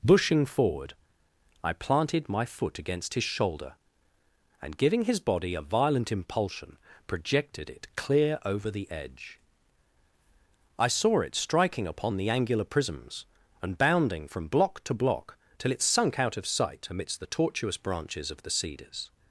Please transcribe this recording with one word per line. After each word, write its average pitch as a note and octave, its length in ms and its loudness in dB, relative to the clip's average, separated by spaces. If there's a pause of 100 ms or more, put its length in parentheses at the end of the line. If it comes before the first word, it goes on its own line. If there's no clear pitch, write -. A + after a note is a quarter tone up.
Bushing D3+ 440 6
forward, D2 480 0 (680)
I E2+ 100 0
planted D3+ 540 0
my G2+ 160 0
foot - 360 -4
against F2 340 -6
his C3 100 -2
shoulder, D2 500 -2 (840)
and - 180 -12
giving G3+ 260 2
his G#3+ 160 0
body F2+ 340 0
a E2 80 -4
violent A#2+ 500 2
impulsion, - 640 -4 (280)
projected F2+ 640 -4
it - 160 -16 (100)
clear D3+ 480 2
over G2+ 280 -2
the G2+ 180 -6
edge. C#2 500 -12 (1400)
I A#2+ 80 4
saw G#3+ 320 4
it D#2 160 -2
striking D#3+ 520 0
upon G2+ 300 -2
the G2 140 0
angular A#2 340 2
prisms, C#2+ 600 -4 (340)
and F2+ 160 -6
bounding C3 500 4
from E2 200 -6
block E3+ 380 0
to - 100 -2
block A#2+ 420 0 (220)
till C3 120 -2
it - 120 -2
sunk A3 340 2
out B2 180 0
of G2+ 120 -8
sight D#2 420 -2
amidst F2 300 -6
the F2+ 100 -12
tortuous - 480 -2
branches D#2 540 -4
of D2+ 100 -14
the - 80 -12
cedars. - 640 -6 (200)